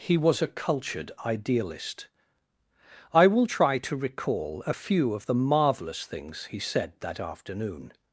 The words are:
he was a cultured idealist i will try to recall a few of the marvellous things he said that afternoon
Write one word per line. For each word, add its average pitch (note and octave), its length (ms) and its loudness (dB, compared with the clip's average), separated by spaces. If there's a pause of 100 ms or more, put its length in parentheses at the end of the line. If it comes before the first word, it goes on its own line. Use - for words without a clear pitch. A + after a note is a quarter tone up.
he F3 140 4
was D#3 240 4
a D3+ 60 0
cultured - 640 -4 (160)
idealist G#2+ 800 -2 (1040)
i E3+ 140 10
will A3+ 180 4
try C#3+ 360 2
to C#3+ 180 -4
recall G#2+ 680 -4
a D3 80 -2
few C#3+ 440 0
of G#2+ 100 -6
the B2 100 0
marvellous C3 720 2
things D#2 440 -10
he - 120 -8
said - 400 -4
that E2 220 -8
afternoon F2 720 -8 (200)